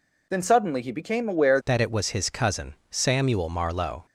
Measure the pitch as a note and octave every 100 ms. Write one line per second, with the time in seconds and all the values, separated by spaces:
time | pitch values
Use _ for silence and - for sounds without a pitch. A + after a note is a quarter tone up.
0 | _ _ _ F#3+ F3+ A#3 G#3 C3 B2 A#2+
1 | E3 A3+ A3+ E3+ C#3 C3+ C3+ A#2+ A#2 A2
2 | - G#2 - - A2+ F2+ C2+ - _ -
3 | - C3 C3+ G#2+ E2 E2+ E2+ F2 E2 A#1+
4 | -